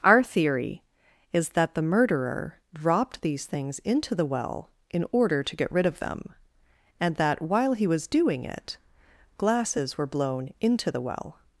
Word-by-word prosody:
Our 215 +6 +10
theory 155 - 0 0.5
is 170 -2 +1
that 165 -1 +1
the 165 - 0
murderer 165 - +1
dropped 165 +11 +1
these 145 -4 -3
things 140 -1 -6
into 250 +2 0
the 175 - +1
well 130 -4 -5 0.2
in 170 -1 -1
order 220 -13 +3
to - - -4
get - - -2
rid 180 +1 +2
of 175 - 0
them, - - -7 0.7
and 175 -1 +1
that 150 -1 +2
while 220 +11 +2
he 215 -5 +1
was 165 -2 0
doing 320 +3 +2
it - - -9 0.6
glasses 215 - 0
were 150 - -2
blown 135 -1 -3
into 230 +1 +2
the - - -4
well. - - -8
170 Hz, 165 wpm, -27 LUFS, 145-220 Hz, 0.7 s, Our